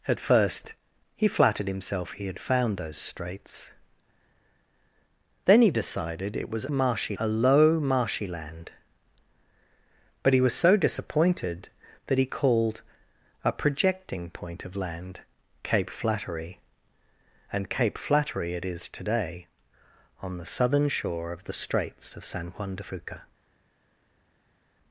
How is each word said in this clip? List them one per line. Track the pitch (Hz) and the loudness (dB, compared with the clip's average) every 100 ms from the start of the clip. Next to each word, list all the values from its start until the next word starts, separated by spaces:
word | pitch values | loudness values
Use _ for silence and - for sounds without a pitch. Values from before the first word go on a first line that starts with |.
| - | -2
At | 120 | -4
first | - 120 101 - - - _ _ _ | 4 4 4 0 -10 -20 _ _ _
he | _ 214 | _ 0
flattered | - 127 - 98 | 4 2 2 -4
himself | 95 - 95 90 | -4 -4 -4 -4
he | - | -6
had | 98 90 | -8 -8
found | - 127 120 95 | -2 0 0 -2
those | 80 76 | -4 -4
straits. | - - 87 95 - - - - _ _ _ _ _ _ _ _ _ _ _ _ _ _ _ _ | -6 -6 -10 -10 -10 -10 -10 -20 _ _ _ _ _ _ _ _ _ _ _ _ _ _ _ _
Then | - 226 | 6 8
he | 226 | 8
decided | 120 - - 82 80 101 | 4 -2 -2 -4 -4 -4
it | 107 - | -4 -4
was | 113 131 | -4 -2
marshy | 139 131 113 - 98 | 0 0 0 -4 -2
a | 113 | 0
low, | 110 123 143 156 160 | 4 6 6 6 4
marshy | 139 131 113 - 95 | 2 0 0 -4 -6
land. | 82 78 80 82 - _ _ _ _ _ _ _ _ _ _ _ _ _ _ | -6 -8 -12 -16 -18 _ _ _ _ _ _ _ _ _ _ _ _ _ _
But | 135 | 4
he | 131 | 6
was | 127 | 4
so | - 170 202 | 4 4 6
disappointed | 151 - - 147 180 175 90 85 - _ - - - | 4 0 -2 2 2 2 -4 -6 -12 _ -20 -20 0
that | 131 | 0
he | 131 | 2
called | - 135 117 113 - - _ _ _ _ _ | 2 4 4 2 -2 -16 _ _ _ _ _
a | 123 | -2
projecting | - 151 139 185 185 - 90 85 | 0 -2 2 0 0 -8 -8 -8
point | - 87 87 - | -10 -10 -8 -8
of | 95 | -4
land | 90 82 92 92 - _ _ _ | -4 -6 -10 -14 -20 _ _ _
Cape | - 107 92 | 0 0 0
Flattery, | - 113 107 - 82 82 92 _ _ _ _ _ _ _ _ _ | -4 -2 -2 -4 -8 -8 -12 _ _ _ _ _ _ _ _ _
and | 101 95 | -6 -4
Cape | - 117 - | 0 0 -2
Flattery | - 147 143 101 87 | 0 2 2 -4 -4
it | 87 92 | -4 -4
is | 87 - | -4 -6
today, | - 98 117 82 87 - _ _ _ _ _ _ _ | -6 -2 -2 -2 -8 -16 _ _ _ _ _ _ _
on | 92 90 | -6 -6
the | 90 | -6
southern | - 123 143 147 | 0 2 4 2
shore | - 98 85 85 | -2 -4 -4 -6
of | 87 - | -8 -8
the | |
Straits | - - 110 85 _ - 107 | -6 -2 -2 -2 _ -12 -10
of | - | -6
San | 92 85 | -6 -8
Juan | - 98 92 | -6 -6 -6
de | |
Fuca. | - 90 - 85 - _ _ _ _ _ _ _ _ _ _ _ _ _ _ _ _ | -8 -10 -10 -14 -16 _ _ _ _ _ _ _ _ _ _ _ _ _ _ _ _